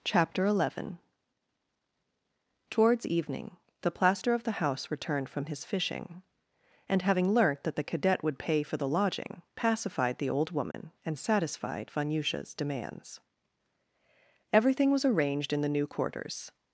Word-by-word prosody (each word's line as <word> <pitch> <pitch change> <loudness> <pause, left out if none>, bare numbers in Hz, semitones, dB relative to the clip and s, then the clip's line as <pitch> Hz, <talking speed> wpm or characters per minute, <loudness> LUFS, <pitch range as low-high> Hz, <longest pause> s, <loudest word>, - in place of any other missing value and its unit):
Chapter 185 +1 +3
eleven 200 -2 0 1.7
Towards 230 +1 +5
evening 170 +1 -3 0.2
the 175 - +1
plaster 190 +7 +3
of 235 0 0
the 225 -3 -2
house 145 -4 -1
returned 145 -2 -3
from 145 -1 -5
his 150 -2 -7
fishing, 185 -1 -3 0.7
and 190 -1 +2
having 190 +1 +3
learnt 175 -13 +4
that 160 - -3
the 150 - -1
cadet 175 +1 +1
would 155 -3 -1
pay 155 -2 +1
for 150 +1 -4
the 140 -2 -2
lodging, 175 +2 -1
pacified 200 - 0
the 140 - -2
old 155 +4 0
woman 165 +3 -5
and 160 -3 -4
satisfied 165 - -1
Vanyusha's 150 0 -2
demands. 145 -6 -6 1.3
Everything 265 +5 +6
was 275 -1 +3
arranged 145 - +2
in 145 0 +1
the 145 - +1
new 145 0 +1
quarters. - - -5
170 Hz, 140 wpm, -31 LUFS, 145-200 Hz, 1.7 s, Everything